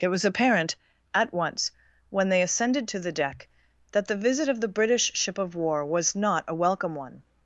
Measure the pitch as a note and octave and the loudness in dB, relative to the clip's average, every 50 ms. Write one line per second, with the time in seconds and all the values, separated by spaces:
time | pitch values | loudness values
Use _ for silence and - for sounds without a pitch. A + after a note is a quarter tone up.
0 | F3+ F3+ F#3 F3+ G#3+ G3+ F#3+ - A#3+ C4 A3+ F3 D#3+ E3 - _ _ _ _ _ | 0 0 0 2 0 0 2 2 2 4 4 2 2 -2 -6 _ _ _ _ _
1 | _ _ - G3 A#3 C4 - F3 E3 D3+ - - - - _ _ _ _ _ _ | _ _ 0 0 0 0 0 -4 -4 -2 -2 -4 -6 -6 _ _ _ _ _ _
2 | _ _ - G3 F#3+ F#3+ F#3 F#3 F3+ F3 - - A#3 B3 B3+ C#4+ A#3 G#3+ - F#3+ | _ _ 0 0 2 4 4 2 2 2 0 0 0 2 0 0 -2 -4 -6 -4
3 | F3 F3 D#3 D#3 C#3+ C#3 C#3 B2+ - _ _ _ _ _ _ _ _ _ - G#3 | -6 -4 -2 0 -2 -2 -2 -10 -20 _ _ _ _ _ _ _ _ _ -2 -2
4 | G3+ - G#3+ G3 G#3 B3 C4 C#4 D#4+ C#4 C4+ A3+ A3+ G#3+ F3+ G#3 A3 A3 B3 A3+ | 0 0 -4 0 2 2 2 2 0 0 0 0 -2 -2 0 0 2 4 4 2
5 | - - - - - G3+ F#3 G3 G3 F3 E3+ E3+ E3 D#3+ D#3 D3 D3 D3 E3 F3 | 2 -2 0 -2 -4 -2 -2 -4 -4 -4 -4 -2 -2 0 0 0 0 0 0 0
6 | E3 - - G3 G#3 G#3 F3+ D#3 - - E3 D#3+ F3 F3 G3 - - E3+ D#3 C#3+ | 0 0 0 0 0 2 0 0 -2 -4 -4 0 2 0 0 0 -4 -6 -6 -6
7 | C3+ B2+ B2 C3 _ _ _ _ _ | -10 -12 -16 -20 _ _ _ _ _